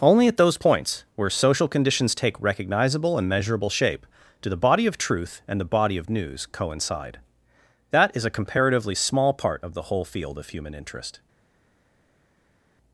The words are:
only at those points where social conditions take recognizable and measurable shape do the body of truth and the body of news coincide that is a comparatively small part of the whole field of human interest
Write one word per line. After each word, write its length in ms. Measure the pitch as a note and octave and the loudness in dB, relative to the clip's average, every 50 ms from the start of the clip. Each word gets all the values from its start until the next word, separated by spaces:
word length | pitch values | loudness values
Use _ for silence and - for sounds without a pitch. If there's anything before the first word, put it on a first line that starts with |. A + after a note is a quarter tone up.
only 260 | C3+ D3 G3 A#3 B3 | 8 8 8 8 6
at 100 | A#3+ A#3 | 4 4
those 200 | - F3 F3 D#3 | 4 4 2 2
points 500 | - - F3 B2+ D#2 C2 - - - - _ _ | 2 2 4 4 4 0 -6 -8 -8 -14 _ _
where 140 | - G2+ F#2+ | -4 -2 -2
social 360 | - - - C3 C#3 - E3+ | 0 2 4 4 4 4 0
conditions 480 | C#3 - D3 C3+ C3+ C3 - C3 A2 - | 0 0 0 0 2 2 2 0 0 0
take 260 | - - A2+ - - | 0 -2 -2 -2 0
recognizable 760 | G2+ G#2 G2 - G2 F#2 G2 G#2 B2+ C3+ C#3 D#3 D#3+ E3+ E3+ A#2 | -2 -2 -2 -2 -4 -4 0 0 0 0 0 -2 -2 -2 0 0
and 100 | F#2+ F#2 | 0 0
measurable 400 | F#2+ G2 G2 G#2+ A2+ G#2 G#2 G2+ | 0 0 0 -2 -2 -2 -2 -4
shape 380 | - - C3+ G#2+ D2 - - _ _ _ - _ _ _ | -2 0 0 0 0 -4 -12 _ _ _ -20 _ _ _
do 80 | - G#2 | -6 -4
the 80 | F#2+ | -2
body 300 | E2+ A#2+ B2 D3+ G3+ A#3 | 2 4 4 6 6 4
of 100 | G#3+ E3+ | 2 -2
truth 460 | - - - G#2+ F2 E2+ - - - _ - | -2 -2 -2 0 -2 -2 -6 -12 -18 _ -6
and 100 | G2+ G2+ | -4 -4
the 60 | F#2 | -2
body 320 | E2 - G#2+ G#2+ G#2 G2 | 0 2 2 2 2 0
of 120 | F2 D#2+ D#2+ | -4 -4 -4
news 380 | A2 A2 F2 D2 C2 C2 - | -4 -4 -4 -6 -8 -12 -12
coincide 720 | - - - G2 E2 D#2 D#2 - - E2+ D2+ C2+ A#1+ - - - _ _ _ _ _ _ _ _ _ _ _ _ _ | -12 -6 -6 -6 -6 -4 -6 -6 -6 -6 -8 -8 -12 -16 -18 -20 _ _ _ _ _ _ _ _ _ _ _ _ _
that 260 | - D3+ F#3 G3+ - | 2 2 2 2 0
is 80 | B2 A2 | -4 -4
a 60 | A2+ | -4
comparatively 640 | - - G2+ - - C3 C3 C3+ B2+ B2 A2+ G#2 F#2+ | -4 -4 -6 -2 0 0 2 2 2 0 0 -2 -4
small 380 | - - - C3+ C3+ C3+ C#3 | -4 -4 -2 0 2 2 0
part 320 | C3+ - - F2+ D#2 C#2 | 0 0 -2 -4 -4 -4
of 100 | - F2 | -10 -10
the 120 | F2 E2+ D#2 | -10 -10 -8
whole 200 | - G2+ F#2+ F2+ | -4 -4 -4 -4
field 340 | - - G2 D#2 C#2+ C#2+ | -6 -8 -8 -8 -8 -10
of 120 | D2 D2 - | -12 -14 -12
human 240 | - E2 D2 D2+ D2 | -12 -12 -12 -10 -12
interest 480 | D2 C#2+ - - A#1+ - - - - _ _ _ _ _ _ _ _ _ _ _ _ _ _ _ _ _ _ _ _ _ _ _ _ _ _ _ _ _ _ _ _ _ _ | -14 -14 -14 -14 -14 -14 -14 -16 -18 _ _ _ _ _ _ _ _ _ _ _ _ _ _ _ _ _ _ _ _ _ _ _ _ _ _ _ _ _ _ _ _ _ _